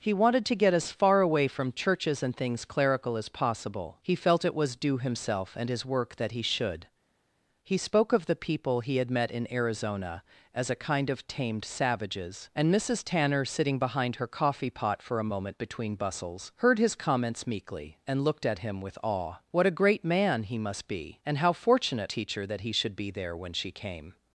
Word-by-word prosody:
He 210 -1 +2
wanted 235 +3 +5
to 245 - +3
get 195 -3 +6
as 170 -2 +2
far 195 0 +6
away 155 -6 +4
from 130 -1 -4
churches 165 -2 0
and 125 -2 -1
things 120 -3 -3
clerical 135 -5 +1
as 110 0 -6
possible. 110 -4 -4
He 180 - +1
felt 170 -1 +4
it 175 -2 +1
was 145 -5 0
due 135 +2 0
himself 115 -7 -3
and 120 +2 -4
his 125 0 -2
work 130 -3 -2
that 115 -3 -3
he 120 0 -5
should. 115 - -1 0.8
He 190 - 0
spoke 215 +4 +3
of 230 -9 +3
the 170 - +2
people 135 -8 -1
he 130 +3 -2
had 125 -1 0
met 120 -2 +1
in 120 -1 -5
Arizona 105 -7 -3 0.3
as 125 +1 -2
a 125 - +1
kind 140 -1 -1
of 135 - -3
tamed 115 -6 -4
savages, 105 -8 -3
and 150 +2 +2
Missus 210 +4 +2
Tanner, 140 -5 +2
sitting 140 +1 0
behind 125 -3 0
her 120 - -3
coffee 140 0 0
pot 105 -1 -2
for 115 -3 -3
a 110 0 -3
moment 100 0 -5
between 115 -2 -6
bustles, 90 -2 -6
heard 245 -1 +6
his 230 -3 +4
comments 125 -5 -1
meekly 80 -8 -8
and 135 +1 -1
looked 155 0 0
at 105 - 0
him 105 -5 -6
with 95 0 -10
awe. 95 -5 -2 0.2
What 180 +2 +5
a 190 -2 +2
great 200 +1 +5
man 175 - +3
he 115 +3 -6
must 100 -4 -5
be, - - -8
and 150 -1 -1
how 175 +2 +5
fortunate 230 - +2
teacher 105 -1 -4
that 105 -2 -5
he 115 - -5
should 110 -1 +1
be 100 0 -6
there 90 -4 -6
when 90 +1 -9
she 90 +2 -3
came! 85 -4 -11
125 Hz, 205 wpm, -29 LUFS, 105-155 Hz, 0.8 s, get